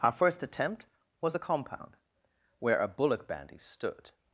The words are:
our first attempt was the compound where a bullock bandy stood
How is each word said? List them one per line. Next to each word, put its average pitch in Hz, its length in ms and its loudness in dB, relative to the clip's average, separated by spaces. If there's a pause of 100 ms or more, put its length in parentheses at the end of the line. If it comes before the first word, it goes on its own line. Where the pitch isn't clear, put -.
our 117 100 6
first 175 340 2
attempt 151 420 -4 (340)
was 165 160 -2
the 170 60 -2
compound - 580 -4 (640)
where 117 220 4
a 104 60 2
bullock 123 400 0
bandy 71 300 -10
stood - 540 -8 (240)